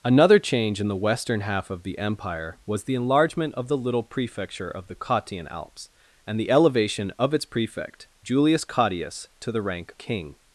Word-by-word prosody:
Another 155 - +9
change 110 - 0
in 105 - 0
the 100 -1 -3
western 110 0 0
half 100 -2 -3
of 95 -3 -8
the 95 - -8
Empire 85 -5 -5
was 105 -1 -4
the 130 - -1
enlargement 150 +5 +2
of 125 -1 -6
the 145 - +1
little 125 -2 -1
prefecture 115 +1 -6
of 95 0 -11
the - - -13
Cottian - - -3
Alps, - - -12 0.4
and 110 +1 -4
the 110 - -3
elevation 110 - +4
of 135 +5 +2
its 150 0 0
prefect, 115 -5 -6 0.2
Julius 150 +5 +3
Cottius, 105 -8 -1
to - - -5
the 115 -1 -2
rank 90 -5 -6
king. - - -7
115 Hz, 180 wpm, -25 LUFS, 100-130 Hz, 0.4 s, Another